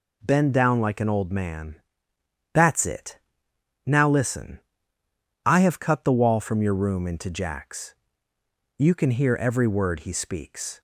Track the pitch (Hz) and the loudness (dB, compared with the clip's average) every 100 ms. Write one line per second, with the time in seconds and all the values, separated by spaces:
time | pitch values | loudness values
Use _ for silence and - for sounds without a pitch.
0 | _ _ 107 143 147 131 123 120 107 101 | _ _ -2 2 2 4 2 2 0 -2
1 | 110 104 90 98 90 80 78 78 _ _ | -2 -2 -2 -4 -6 -8 -12 -16 _ _
2 | _ _ _ _ _ 156 165 - 87 57 | _ _ _ _ _ 2 2 2 -6 -8
3 | - - _ _ _ _ _ _ - 147 | -12 -20 _ _ _ _ _ _ 0 2
4 | 147 143 123 - 50 73 _ _ _ _ | 4 2 0 -6 -14 -18 _ _ _ _
5 | _ _ _ _ - 175 185 - - 151 | _ _ _ _ 2 4 4 0 -4 -2
6 | - 123 120 110 - 110 104 98 101 92 | 0 2 2 2 -2 0 0 0 0 -2
7 | 90 85 95 85 87 71 - - - _ | -4 -6 -8 -6 -6 -8 -12 -16 -16 _
8 | _ _ _ _ _ _ _ - 151 175 | _ _ _ _ _ _ _ 0 0 2
9 | 143 117 139 120 123 123 117 101 92 85 | 0 2 0 0 0 0 0 2 -2 -2
10 | 95 87 - 87 - - - - | -6 -10 -8 -10 -10 -14 -14 -12